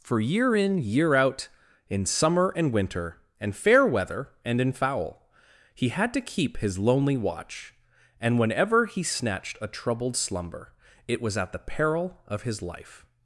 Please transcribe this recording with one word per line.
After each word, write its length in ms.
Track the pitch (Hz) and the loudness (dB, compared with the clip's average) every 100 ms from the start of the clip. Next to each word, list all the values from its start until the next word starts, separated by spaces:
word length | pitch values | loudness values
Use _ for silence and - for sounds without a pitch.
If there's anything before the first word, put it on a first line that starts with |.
For 180 | - 117 | 0 0
year 360 | 110 202 254 | 0 2 2
in, 240 | 214 196 190 | 2 2 0
year 360 | 110 120 165 | 0 2 4
out, 320 | 135 131 127 - _ _ _ _ | 4 4 0 -14 _ _ _ _
in 180 | 98 | -2
summer 480 | 95 - 160 175 185 | -2 2 2 4 2
and 180 | 165 160 | 2 0
winter, 480 | 110 92 90 85 - _ _ | 2 0 -4 -8 -12 _ _
and 160 | 104 | -6
fair 300 | 98 208 254 | 0 6 6
weather 440 | 262 113 92 101 139 _ | 6 2 0 -6 -10 _
and 160 | 120 120 | -2 0
in 140 | 131 | 0
foul, 560 | - 131 131 82 - _ _ _ _ _ | 0 -2 -2 -6 -10 _ _ _ _ _
he 160 | - 123 | -2 -2
had 240 | 175 233 | 0 -2
to 80 | 269 | -2
keep 360 | - - 139 - | -4 -2 -2 -2
his 200 | 104 92 | -4 0
lonely 400 | 107 135 139 135 | 2 4 2 0
watch, 560 | 98 82 - - - _ _ _ _ _ | -2 -4 -12 -16 -16 _ _ _ _ _
and 180 | 117 120 | 0 2
whenever 480 | 113 107 202 226 | 2 2 2 2
he 180 | 226 - | 2 -2
snatched 540 | 160 - 117 95 - - | -4 -2 -2 -2 -6 -10
a 60 | 107 | -10
troubled 480 | - - 117 123 120 | -6 -4 -2 -2 -2
slumber 560 | - 90 87 - - _ - _ - | -4 -4 -6 -10 -16 _ -20 _ -6
it 140 | 117 | -2
was 160 | 113 101 | -2 -2
at 140 | 92 | -4
the 80 | - | -6
peril 640 | - - 156 165 180 - - | -6 -2 0 0 -4 -10 -8
of 160 | 104 | -6
his 180 | 120 104 | -6 -6
life. 440 | 87 - - - _ _ | -8 -10 -18 -20 _ _